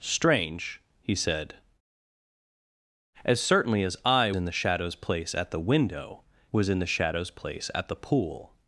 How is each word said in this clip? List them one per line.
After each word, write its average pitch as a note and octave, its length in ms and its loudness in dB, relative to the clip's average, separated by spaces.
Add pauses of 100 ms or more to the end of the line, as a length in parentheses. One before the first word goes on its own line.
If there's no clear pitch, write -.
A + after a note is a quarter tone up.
"'Strange!' F#2 760 0 (180)
he - 140 0
said. D#2 420 -2 (1700)
'As B2 160 2
certainly A#2 440 2
as F#2 200 -2
I B2 320 4
in F2+ 100 0
the E2+ 60 -2
Shadow's F2 420 -2
place E2+ 400 -2
at F2 160 -2
the E2 100 -4
window, G2 640 -2 (300)
was G2+ 180 2
in F#2 100 2
the F2 60 0
Shadow's E2+ 440 -2
place - 440 -10
at - 160 -4
the - 60 -4
pool! - 580 -2 (140)